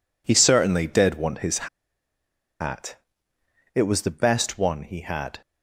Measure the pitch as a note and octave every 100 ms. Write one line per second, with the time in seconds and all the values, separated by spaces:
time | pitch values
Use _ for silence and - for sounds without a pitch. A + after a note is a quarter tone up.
0 | _ _ - A2+ - B2 F#2 F2 E2 -
1 | F#2+ D#2 D#2 C#2 F2 - - _ _ _
2 | _ _ _ _ _ _ D#2 C2 - -
3 | _ _ _ _ _ _ _ C3+ G2+ G2+
4 | F#2+ D#2 A#2+ A#2 - - F#2 D2+ C#2+ F2
5 | - D#2+ C#2 - _ _